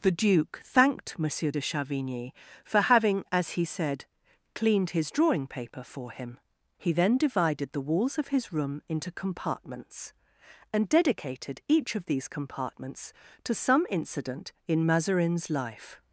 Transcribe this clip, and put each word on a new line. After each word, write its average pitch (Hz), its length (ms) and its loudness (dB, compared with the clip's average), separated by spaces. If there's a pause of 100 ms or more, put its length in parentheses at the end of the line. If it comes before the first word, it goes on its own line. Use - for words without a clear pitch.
The 190 100 4
duke 180 520 2
thanked - 560 2
Monsieur 156 320 -2
de 143 100 -4
Chavigny 135 720 -4 (320)
for - 160 2
having, 208 540 4
as 180 180 0
he 170 140 0
said, 143 400 -4 (500)
cleaned 202 360 2
his 160 200 -2
drawing 269 340 2
paper 127 380 -10
for 123 280 -10
him; 123 280 -12 (380)
he - 160 -2
then 190 240 4
divided 170 560 0
the 143 80 -2
walls 170 360 0
of 285 120 -4
his 269 240 -2
room 147 340 -2
into 160 240 -4
compartments - 1040 -6 (580)
and 214 160 2
dedicated 190 800 0
each - 280 2
of 190 100 -4
these 135 240 -2
compartments 135 840 -8 (320)
to 233 100 -2
some 277 360 4
incident 143 640 -6 (160)
in 165 160 2
Mazarin's 170 640 2
life. 127 520 -6 (120)